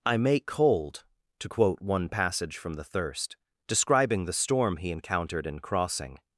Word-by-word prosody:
I 120 Hz, -, +3 dB
make 135 Hz, +5 st, +2 dB
cold 80 Hz, -, +2 dB, 0.3 s
to -, -, -8 dB
quote -, -, +2 dB
one 95 Hz, -2 st, -1 dB
passage 85 Hz, -2 st, -2 dB
from 85 Hz, -3 st, -8 dB
the 75 Hz, -1 st, -10 dB
thirst, -, -, -4 dB, 0.3 s
describing 115 Hz, -8 st, +4 dB
the 90 Hz, -, -6 dB
storm 125 Hz, -, +2 dB
he 90 Hz, +1 st, -5 dB
encountered 85 Hz, +1 st, -3 dB
in 75 Hz, -, -7 dB
crossing. 90 Hz, 0 st, -3 dB
90 Hz, 160 wpm, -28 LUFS, 85-115 Hz, 0.3 s, describing